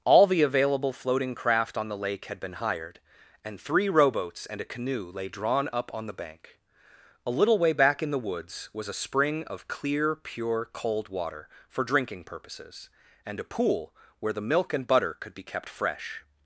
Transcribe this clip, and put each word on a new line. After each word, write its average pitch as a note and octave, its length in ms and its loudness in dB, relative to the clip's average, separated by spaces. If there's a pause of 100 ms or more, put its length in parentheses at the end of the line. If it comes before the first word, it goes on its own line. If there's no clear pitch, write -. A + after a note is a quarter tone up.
All D#3+ 220 10
the F3+ 160 2
available C3+ 520 2
floating C3 420 -2
craft A2+ 420 0
on A2 100 -2
the G#2+ 100 -6
lake G2+ 280 -4
had G2+ 140 -8
been F#2 180 -8
hired, E2+ 420 -4 (460)
and G#2 160 -8
three F#3 260 2
rowboats C3 600 4
and G#2 120 -8
a - 120 -8
canoe A#2+ 400 -4
lay F#2+ 180 -6
drawn A2+ 420 -2
up A#2+ 220 -4
on A2 140 -6
the G#2+ 60 -8
bank. D#2+ 460 -14 (640)
A B2 80 -2
little F3 280 4
way E3 120 4
back C#3 300 4
in D#3 80 -2
the C3+ 160 -2
woods F2 480 -6
was G#2+ 140 -6
a G2+ 80 -8
spring D3 480 0
of - 240 -10
clear, D3+ 480 -2
pure, A#2 580 -4
cold A2 360 -2
water E2 400 -6 (200)
for - 140 -2
drinking A#2+ 400 -2
purposes, - 680 -14 (380)
and G#2 120 -8
a A#2+ 60 -8
pool B2 480 -2 (260)
where G#2+ 140 -2
the G#2 80 -4
milk C3+ 320 0
and C3 140 -4
butter G#2 260 2
could - 220 -14
be - 80 -12
kept - 260 -8
fresh. - 540 -6 (220)